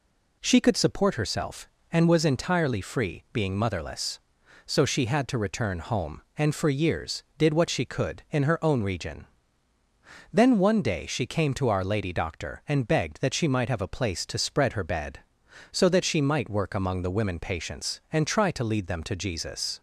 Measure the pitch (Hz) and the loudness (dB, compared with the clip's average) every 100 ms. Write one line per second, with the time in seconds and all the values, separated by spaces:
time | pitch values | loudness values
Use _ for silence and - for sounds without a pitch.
0 | _ _ _ _ - 247 247 - - - | _ _ _ _ 4 6 6 4 0 2
1 | 196 - 95 - - - - _ _ 170 | 0 0 -4 -4 -6 -10 -18 _ _ 2
2 | 170 170 156 127 - 180 147 107 - 151 | 6 6 4 0 0 0 0 -2 -4 -2
3 | 98 110 _ 120 95 95 113 95 69 65 | -2 -6 _ -2 0 0 0 -2 -6 -6
4 | - - _ _ _ - - - 135 - | -8 -8 _ _ _ -20 -2 2 2 0
5 | 113 147 123 123 101 - 110 87 - 110 | 0 -2 -2 -4 -4 -2 -4 -4 -2 -2
6 | 80 69 _ - 151 - 160 135 160 110 | -2 -8 _ -2 -2 0 0 2 0 0
7 | - - _ _ 156 156 165 - 127 - | -6 -10 _ _ 2 4 0 -2 -4 -2
8 | 92 78 _ 151 139 165 160 131 98 90 | -4 -6 _ 0 0 2 2 2 0 -4
9 | 82 73 - _ _ _ _ _ _ _ | -6 -12 -16 _ _ _ _ _ _ _
10 | - - - 170 254 226 190 220 120 85 | -20 -20 -2 4 6 6 4 4 0 -2
11 | - - 127 - 151 127 127 98 92 107 | -4 -4 -2 0 0 2 0 0 0 -2
12 | 92 87 85 - 76 - - 143 120 156 | -2 -2 -4 -4 -10 -10 -2 -2 2 2
13 | 82 - 135 - 165 127 120 120 95 - | 0 -2 -2 0 0 0 0 -2 -4 -2
14 | 117 82 - - - - 131 110 87 85 | -4 -2 -6 -4 -2 0 0 0 -4 -4
15 | 71 - _ _ _ - - - 185 180 | -4 -12 _ _ _ -20 -10 2 4 4
16 | - 165 139 147 107 101 92 101 92 92 | 2 2 2 0 0 -2 -2 -2 0 0
17 | 90 95 104 85 - 87 - 71 - - | 0 0 -2 -4 -4 -6 -6 -8 -8 -8
18 | _ 156 151 - 196 - 113 107 90 85 | _ 0 2 2 0 0 0 -2 -2 -6
19 | - 90 104 82 71 - - - | -4 -4 -4 -6 -8 -6 -8 -6